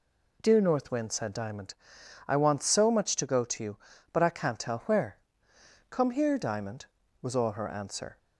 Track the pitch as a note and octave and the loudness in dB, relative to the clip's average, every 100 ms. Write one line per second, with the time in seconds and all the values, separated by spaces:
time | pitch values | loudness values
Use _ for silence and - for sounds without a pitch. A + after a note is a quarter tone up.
0 | _ _ _ _ A3 A3 F#3+ D3 - B2 | _ _ _ _ 4 6 6 2 0 -6
1 | A2 - A2 G2+ A2 G#2 G2+ - _ - | -4 -6 -6 -6 -6 -8 -12 -18 _ -20
2 | - - - C#3+ D3 C#3+ - - A3 C3 | -20 -18 -2 2 2 2 2 4 4 2
3 | - - C3+ C3 A#2 - G#2+ G2+ - - | 0 -4 0 0 0 -6 -6 -10 -20 -20
4 | _ E3 E3+ - C#3+ A#2 - A2+ - G#3+ | _ 2 2 2 -4 -4 -6 -6 0 0
5 | A#2 - _ _ _ _ - _ _ - | 0 -10 _ _ _ _ -20 _ _ -2
6 | B3+ A#3+ D4+ C#4 B2+ G#2+ G2 A#2+ - _ | 0 2 0 0 -2 -4 -6 -12 -18 _
7 | _ _ C3 B2 A2+ G#2 G2 G2+ G2 - | _ _ -4 0 0 -2 -6 -6 -8 -10
8 | - - _ | -12 -16 _